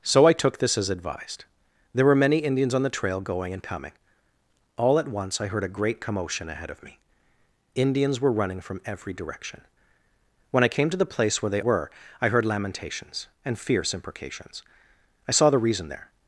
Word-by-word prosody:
So 135 - +8
I 165 - +10
took 140 -4 0
this 125 -2 +2
as 100 -2 0
advised. 90 -2 -7 0.5
There 130 +2 +4
were 145 - +8
many 140 +2 +5
Indians 135 -4 0
on 130 - +2
the 135 - +1
trail 95 -5 -3
going 90 -1 -5
and 95 0 -9
coming. - - -9 0.9
All 125 +5 +4
at 160 - -1
once 95 -1 -4
I 105 - -3
heard 105 0 -3
a 95 0 -6
great 110 +2 -1
commotion 95 -7 -5
ahead - - -10
of - - -13
me. - - -20 0.8
Indians 135 0 +1
were 140 -1 +4
running 95 -5 -2
from - - -10
every - - -8
direction. - - -10 0.9
When 125 -1 +5
I 120 - +6
came 145 +5 +1
to 190 - -3
the 195 - +3
place 110 -8 0
where 105 - -1
they 100 0 -1
were, - - 0 0.3
I - - +4
heard 120 -2 +3
lamentations 100 -3 -5 0.2
and - - -4
fierce - - 0
imprecations. - - -11 0.7
I - - -3
saw 150 - +8
the 140 - +4
reason 110 -8 0
there. 70 - -14
115 Hz, 195 wpm, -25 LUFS, 100-135 Hz, 0.9 s, I